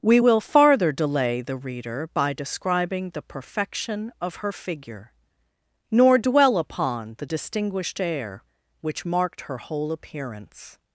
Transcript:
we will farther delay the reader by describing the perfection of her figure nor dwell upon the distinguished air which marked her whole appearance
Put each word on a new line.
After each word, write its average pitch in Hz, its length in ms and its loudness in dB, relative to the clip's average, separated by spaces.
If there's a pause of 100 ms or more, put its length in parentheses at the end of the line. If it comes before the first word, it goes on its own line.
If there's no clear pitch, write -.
we 233 160 6
will 240 220 6
farther 269 540 4
delay 135 500 0
the 131 140 -6
reader 127 580 -8
by 143 200 0
describing 180 760 -4
the 160 140 -10
perfection 208 880 -8 (100)
of 180 160 -6
her 208 140 -6
figure 120 600 -12 (760)
nor 254 300 6
dwell 254 400 4
upon 120 580 -4
the - 80 -8
distinguished 190 800 -6
air 127 420 -6 (380)
which 156 240 -6
marked 180 360 -2
her 127 160 -8
whole 151 360 -6
appearance - 840 -12 (160)